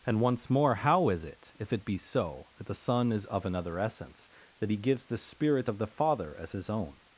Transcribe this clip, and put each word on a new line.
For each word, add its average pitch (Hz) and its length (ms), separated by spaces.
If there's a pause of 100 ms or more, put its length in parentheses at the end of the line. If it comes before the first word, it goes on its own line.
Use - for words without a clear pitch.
And 113 140
once 123 300
more, 135 260
how 147 340
is 85 140
it, - 360
if - 120
it 104 140
be 101 120
so 82 580
that - 120
the 98 80
Son 120 360
is 104 160
of 95 180
another 87 320
essence, - 520 (300)
that 107 120
He 107 60
gives 123 280
the 117 120
Spirit 143 520
of 104 120
the 107 100
Father 113 480
as - 160
His 95 160
own?" 104 300 (200)